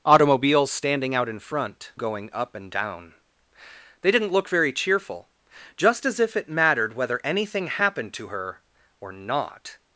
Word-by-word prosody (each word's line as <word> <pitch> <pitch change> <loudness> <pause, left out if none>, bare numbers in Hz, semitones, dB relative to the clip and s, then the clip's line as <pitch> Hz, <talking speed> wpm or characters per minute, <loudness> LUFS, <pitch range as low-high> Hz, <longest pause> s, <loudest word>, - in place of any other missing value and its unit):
Automobiles 145 -1 +6
standing 140 -2 -1
out 125 -2 +1
in 110 - -8
front. - - -7
Going 110 -1 -7
up 120 -1 -6
and 95 -3 -15
down. 85 -6 -6 0.9
They 190 - +4
didn't 215 -4 +3
look 195 +1 +1
very 165 -7 +3
cheerful. 195 +7 -1 0.5
Just 235 +2 +3
as 265 -3 -1
if 225 -1 +1
it - - -3
mattered 155 -9 +3
whether 125 -1 -2
anything 200 +4 -2
happened 200 - 0
to 110 - -10
her 95 -1 -8 0.4
or 100 -1 -13
not! 95 +1 -6
140 Hz, 155 wpm, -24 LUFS, -, 0.9 s, Automobiles